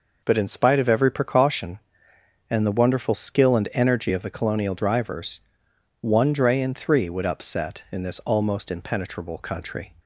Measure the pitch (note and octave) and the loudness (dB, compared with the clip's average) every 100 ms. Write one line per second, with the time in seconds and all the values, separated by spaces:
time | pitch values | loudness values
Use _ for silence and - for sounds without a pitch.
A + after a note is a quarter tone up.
0 | _ _ - A2 G2 - B2+ C#3 B2 A2+ | _ _ 0 2 2 2 4 4 2 4
1 | C3 - C#3 B2+ C#3 - F2 F#2 _ _ | 2 0 0 2 2 0 -8 -10 _ _
2 | _ _ _ _ _ A2+ G#2+ G#2 A#2+ C3 | _ _ _ _ _ 0 2 4 2 2
3 | - G#2+ - - C3 A#2+ G2+ B2 B2+ A#2+ | -2 0 0 4 4 4 0 0 0 0
4 | - F#2 G2+ - A2 G#2+ G2+ F#2 G2+ A#2 | -2 -4 -6 -4 -2 0 -2 -2 0 0
5 | A#2 D#2+ - - _ _ _ _ _ _ | -2 -8 -8 -10 _ _ _ _ _ _
6 | A2+ G#2+ C#3 D3 B2 C3 C3 B2+ - D3 | 0 2 2 2 2 2 -2 -6 0 0
7 | F2 F2+ F#2 - - F#2+ D#2 - - F#2+ | 0 -4 -4 0 0 0 -4 -10 -10 -8
8 | F#2 - - G#2+ G#2+ G2+ - F2+ - G#2 | -6 -6 -2 0 0 -2 -4 -8 -4 -6
9 | F2+ - F2 D#2+ - E2 - - - - | -4 -10 -10 -10 -8 -8 -8 -12 -12 -20